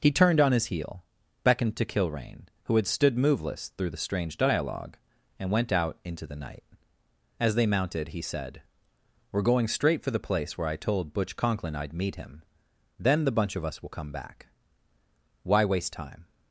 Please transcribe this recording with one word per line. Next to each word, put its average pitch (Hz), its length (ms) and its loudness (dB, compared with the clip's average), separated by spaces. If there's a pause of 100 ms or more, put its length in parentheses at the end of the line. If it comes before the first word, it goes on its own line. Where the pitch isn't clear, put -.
He 151 100 6
turned 175 280 6
on 143 120 6
his 120 140 4
heel, 87 400 -6 (380)
beckoned 120 340 4
to 117 80 2
Kilrain, 73 640 -2 (160)
who - 120 2
had 110 120 4
stood 139 300 2
moveless 120 600 0
through 90 140 0
the 90 80 -8
strange 87 400 -4
dialogue, 71 580 0 (420)
and 95 140 -2
went 117 220 0
out 85 320 0
into 82 200 -8
the 73 120 -8
night. 67 260 -12 (760)
As 113 180 2
they 117 100 4
mounted 92 440 0
he 82 120 -6
said: 67 400 -8 (680)
"We're 101 120 -2
going 117 260 2
straight 151 340 2
for - 80 -2
the 113 160 -4
place 82 320 -2
where 82 120 -2
I 78 80 -2
told 95 360 -2
Butch 98 220 -2
Conklin 104 400 -2
I'd 73 180 -6
meet 92 220 -4
him. - 300 -14 (520)
Then 147 280 2
the 131 100 2
bunch 104 220 0
of 80 80 -2
us - 180 -6
will 85 60 -10
come 73 240 -8
back." - 340 -12 (960)
"Why 104 240 4
waste 95 280 0
time?" 82 340 -12 (240)